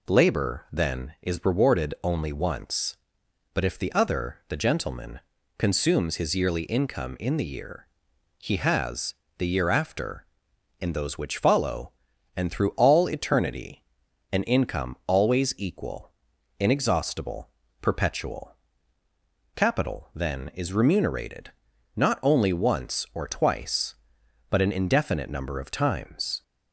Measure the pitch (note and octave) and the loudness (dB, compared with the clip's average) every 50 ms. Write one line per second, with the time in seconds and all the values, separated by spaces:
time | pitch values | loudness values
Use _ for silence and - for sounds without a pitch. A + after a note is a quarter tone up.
0 | _ - F2+ A#2 D#3+ F#3+ G#2+ D#2 C2+ B1 A#1+ B1 - _ - D#2 D#2+ C#2+ B1+ B1+ | _ 4 6 6 6 6 4 0 -2 -2 -4 -8 -10 _ -2 0 0 0 0 -4
1 | B1+ C#2+ - _ - F2+ F2+ D#2+ - G2 F2 F#2 A#2 C3+ B2 F2 D#2 D2 - _ | -6 -10 -12 _ -4 -4 -4 0 0 0 4 4 4 4 4 4 2 -2 -4 _
2 | - F2+ F2 E2 D#2 D#2 D2 D2 E2 F2 D2+ - - - - - - - - _ | -2 0 0 0 0 -2 -2 -2 -2 -2 -2 -4 -6 -8 -6 -6 -6 -8 -10 _
3 | _ _ _ _ _ _ _ _ _ _ _ G2 F2 F#2 - - F#2+ F2+ - F#3 | _ _ _ _ _ _ _ _ _ _ _ 0 0 0 -2 -2 -6 -2 2 0
4 | A3+ F3 F2 C2 A#1+ B1 - _ _ _ D#2+ D2+ - A2+ D3 - - - C2 A#1+ | 2 2 0 -4 -4 -6 -10 _ _ _ -6 -2 0 0 0 0 -2 -6 -6 -8
5 | A1+ A1+ A#1 A#1+ _ _ _ _ _ _ _ - - G2+ F#2+ - - D#3 F3+ C#3 | -10 -12 -14 -16 _ _ _ _ _ _ _ 0 0 2 2 2 2 2 2 2
6 | F2 D#2+ - - F2 D#2 - F#2+ F2+ F#2 E2+ E2 E2 - A2 B2+ C#3+ C3 - - | 2 0 -2 -4 -4 -2 0 0 0 0 0 -2 -4 -2 0 0 0 -2 -4 -6
7 | - B2+ C3 - - B2 D#3+ D#3 - D3 C3+ A#2 F#2+ G2+ - - - _ _ _ | -6 -6 -8 -6 -4 -2 -2 -2 -2 -4 -6 -10 -10 -12 -14 -16 -18 _ _ _
8 | _ _ _ _ _ _ _ _ - - G#2+ F2+ G#2 D#3+ E3+ A#2 B1+ A#1+ A#1+ - | _ _ _ _ _ _ _ _ -4 -2 -2 0 2 0 0 0 -2 -4 -6 -8
9 | - - - _ _ _ _ - F#2 F2 F2+ F#2+ F2 E2+ G2+ C#3 D#3+ - - - | -8 -10 -10 _ _ _ _ -4 -2 0 2 2 2 2 2 0 -2 -4 -8 -8
10 | B1 G#1 G1+ - _ _ _ _ _ _ _ _ _ _ _ _ F2+ F2 D2+ D2+ | -8 -8 -8 -12 _ _ _ _ _ _ _ _ _ _ _ _ -4 -2 -2 -2
11 | D2 C#2+ - - D2 C#2 - - - D3+ G#3 F#3+ D#2 C2+ A#1 A#1+ A#1+ - _ _ | -2 -4 -4 -6 -6 -6 -6 2 2 4 4 4 0 -2 -4 -6 -10 -12 _ _
12 | _ _ _ _ _ _ _ F#2+ F2+ E2+ - - G2+ G2 - - A#2 C3+ D3 E3+ | _ _ _ _ _ _ _ -2 -2 -2 0 0 0 0 4 4 6 8 8 6
13 | F3+ - - - - - D3 B2+ F#2+ C3+ - C3 - - - _ _ _ _ _ | 4 2 -2 -6 -2 2 2 2 2 0 -2 -6 -10 -12 -16 _ _ _ _ _
14 | _ _ _ _ _ _ - F#2+ F#2+ - B2 C3 B2+ - - D#2 C2 B1 B1+ _ | _ _ _ _ _ _ -2 -2 0 2 2 2 2 2 -2 -4 -4 -4 -8 _
15 | _ - F#2 F#2+ G#2 A2+ B2+ C3 C3+ B2+ - - G2+ F2+ D#2+ - - A#1 G1+ - | _ 2 4 4 6 4 4 2 0 -2 -4 -6 -8 -8 -6 -8 -10 -10 -10 -10
16 | - _ _ _ _ _ _ _ _ _ _ _ G2+ G#2+ C3+ C#3+ C3+ A#2 F#2 D#2+ | -14 _ _ _ _ _ _ _ _ _ _ _ 2 2 2 2 2 0 0 0
17 | C#2+ - - - C#2 A#1 G#1+ A1 - _ _ _ _ _ _ _ - G#2 F#2+ - | 0 -4 -8 -6 -6 -6 -8 -10 -12 _ _ _ _ _ _ _ -2 0 0 2
18 | G2+ E2 - - - B1+ G#1+ G1+ - - _ _ _ _ _ _ _ _ _ _ | 0 -2 -2 -4 -8 -8 -8 -10 -12 -16 _ _ _ _ _ _ _ _ _ _
19 | _ _ _ _ _ _ _ _ _ _ _ - G3+ A3+ - - - - G#1 G#1 | _ _ _ _ _ _ _ _ _ _ _ 0 0 0 2 0 -2 -2 -4 -8
20 | - - _ E2 E2+ D#2 C#2 C2+ C2 C#2+ - - F2+ E2 F#2+ G#2 A#2 C#3 F3+ G#3+ | -12 -16 _ -4 -2 -2 -2 -4 -8 -10 -8 -8 -8 -2 2 4 4 4 4 4
21 | E3 F2 C2 A#1+ A1+ - - - - - _ _ _ _ _ _ _ _ _ G#2+ | 2 0 -2 -4 -8 -8 -12 -16 -16 -18 _ _ _ _ _ _ _ _ _ 0
22 | C3 G3+ A#3 - - C#3 D#3 C3+ G#2+ F#2+ F2+ E2+ G2 B2 G#2+ C#2 B1+ - - - | 0 0 0 2 2 4 4 6 4 4 2 2 2 2 0 0 -4 -6 -8 -8
23 | - - - E2 D2 - - - E3 B2+ D#2+ - - - - - - - - _ | -8 -8 -8 -10 -8 -8 -2 0 2 0 0 0 -6 -6 -4 -4 -6 -6 -10 _
24 | _ _ _ _ _ _ _ _ _ _ - F#2+ F#2+ G2 D2+ F#2+ F#2+ F2+ B2+ D3 | _ _ _ _ _ _ _ _ _ _ 2 2 2 2 2 0 0 2 2 2
25 | D3+ - F#2+ D2+ C2 - C#2+ C#2 C2+ C2 C#2 C2+ C2+ - - - C#3+ C#3 G2 C2 | 2 0 -2 -4 -2 -4 -6 -6 -6 -6 -6 -8 -6 -8 -4 0 0 0 0 -2
26 | G1+ - - - - - - - _ _ _ _ _ _ | -6 -12 -12 -10 -8 -8 -8 -10 _ _ _ _ _ _